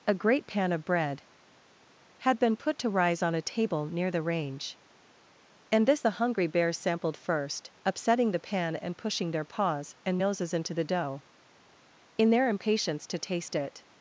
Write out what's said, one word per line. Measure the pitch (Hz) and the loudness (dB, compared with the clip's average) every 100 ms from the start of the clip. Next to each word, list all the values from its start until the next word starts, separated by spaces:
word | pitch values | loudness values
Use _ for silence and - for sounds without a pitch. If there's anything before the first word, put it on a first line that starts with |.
| - | 0
A | |
great | 190 208 277 - | 0 2 2 0
pan | 208 185 | -2 0
of | 170 | 0
bread | 156 175 147 139 - - _ _ _ _ _ _ _ _ | 0 0 0 -4 -12 -20 _ _ _ _ _ _ _ _
had | 262 247 | 0 2
been | 240 | 2
put | 220 302 302 | 2 -2 -2
to | 240 | 0
rise | 196 175 170 | 2 2 2
on | 170 | 0
a | 165 | 0
table | - - 226 156 151 | -2 -2 0 0 -2
near | 170 185 | -2 -2
the | 170 | -2
range | 160 170 143 135 - - _ _ _ _ _ _ _ _ _ | -2 -2 -4 -8 -12 -14 _ _ _ _ _ _ _ _ _
and | 220 220 | 4 4
this | 294 | 4
the | 226 | 2
hungry | 190 240 226 170 | 0 -2 0 2
bears | 170 170 160 | 2 0 0
sampled | 185 170 165 156 | -2 -2 -2 -4
first, | - 156 143 - - _ | -2 -2 -2 -8 -12 _
upsetting | - - - 240 233 | -4 -2 0 2 2
the | 175 | 0
pan | - 196 165 | -2 -2 -2
and | 160 175 175 | -4 -6 -6
pushing | 214 - 170 | -6 -4 -2
their | 160 | -2
paws | 151 - 190 147 147 - | -4 -2 0 0 -6 -8
and | - 180 | -2 0
noses | 196 202 175 | 0 0 -2
into | 170 160 | -2 -2
the | 165 | -4
dough | 156 180 143 135 _ _ _ _ _ _ _ _ _ - | -2 -2 -2 -6 _ _ _ _ _ _ _ _ _ 2
in | 220 | 4
their | 226 262 | 6 4
impatience | 202 220 214 - 151 - | 2 2 0 0 -4 -4
to | 170 | -6
taste | - 180 - | -2 -4 -2
it. | 160 139 - _ _ | -4 -4 -10 _ _